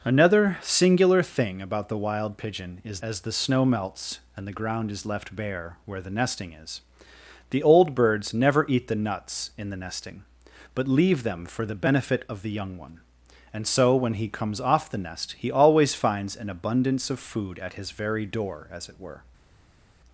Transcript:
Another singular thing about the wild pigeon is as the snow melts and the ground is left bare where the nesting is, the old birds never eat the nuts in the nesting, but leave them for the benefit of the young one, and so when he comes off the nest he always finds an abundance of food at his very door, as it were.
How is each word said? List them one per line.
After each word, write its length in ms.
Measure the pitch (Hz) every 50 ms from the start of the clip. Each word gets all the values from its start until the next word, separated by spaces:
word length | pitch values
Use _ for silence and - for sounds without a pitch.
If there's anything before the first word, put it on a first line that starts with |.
| _
Another 540 | 120 127 139 160 180 208 208 208 196 175 - -
singular 580 | - - - 175 185 180 175 190 180 185 185
thing 400 | 170 - - - 123 98 92 95
about 260 | 95 92 107 104 87
the 100 | - 110
wild 380 | 104 101 104 107 107 107 107 101
pigeon 440 | - - 107 95 - 92 90 90 95 -
is 180 | 113 101 92 -
as 180 | 113 110 -
the 100 | - -
snow 320 | 87 - - - 131 131 131
melts 580 | 131 123 107 95 95 - - - - - - _ _ _
and 120 | - 98
the 60 | 101 98
ground 380 | 92 107 113 113 113 110 104
is 140 | 104 95 -
left 300 | 107 104 101 - - 98
bare 420 | 92 107 104 95 87 82 85 85 _ _
where 160 | - 98 95
the 80 | 87 95
nesting 460 | 98 113 127 120 - - 101 87 80 78 78
is, 180 | - - - _ _ _ _ - - - - - - - - _ _
the 100 | - 135
old 320 | 151 151 160 175 185 156 131
birds 400 | 123 120 110 107 104 101 - -
never 320 | 113 127 147 135 151 151
eat 200 | - 131 123 -
the 80 | - 113
nuts 560 | 107 107 107 98 87 - - - - - - _
in 140 | - 104 98
the 80 | 98
nesting, 440 | 92 92 90 - - - 95 87 98 - _ _ _ _ - - - - - _
but 160 | 127 131 135
leave 340 | 131 139 175 190 180 139 113
them 220 | 113 90 85 87
for 200 | 87 - - 113
the 80 | 101 110
benefit 500 | 92 - 131 139 135 - - 131 120 -
of 140 | - 117 98
the 80 | 92 107
young 300 | 104 107 98 95 92 87
one, 220 | 76 67 82 82 _ _ _ _ _ _ - - _ _ -
and 140 | 110 110
so 280 | - - - 127 123 131
when 200 | 131 127 117 110
he 140 | 101 113 104
comes 300 | - - 117 107 107 98
off 320 | - 127 143 156 - -
the 60 | -
nest 380 | 110 90 82 82 - - - -
he 140 | - - 123
always 420 | 127 135 143 156 156 156 147 131 -
finds 420 | - - 117 104 101 101 98 -
an 140 | - 110 104
abundance 640 | 92 85 - 107 117 127 127 135 131 127 - -
of 80 | 135 127
food 400 | - - - 113 101 92 87 80
at 140 | 92 92 -
his 160 | - 98 90
very 340 | - - 107 107 110 110 107
door, 440 | 95 90 113 104 95 85 76 - - 90
as 160 | 87 - -
it 60 | 78 80
were. 280 | 95 85 69 - - - _ _ _ _ _ _ _ _ _ _ _ _ _ _ _ _